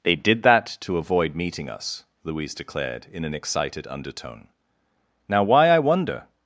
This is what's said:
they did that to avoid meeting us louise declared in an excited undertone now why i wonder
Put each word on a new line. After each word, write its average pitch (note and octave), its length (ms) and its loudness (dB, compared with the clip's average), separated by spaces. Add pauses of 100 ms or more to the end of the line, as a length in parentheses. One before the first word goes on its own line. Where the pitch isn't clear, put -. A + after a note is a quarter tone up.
they F2 120 4
did A2 260 2
that A#2 240 6 (160)
to F2+ 160 -4
avoid E2 380 0
meeting E2 340 -6
us - 360 -12 (180)
louise D#2 320 -8
declared B1+ 560 -8
in E2 120 -8
an D2+ 120 -6
excited D2 500 -6
undertone C2 600 -12 (840)
now G2+ 140 4
why C3+ 240 6
i E3+ 100 6
wonder D3+ 480 0 (200)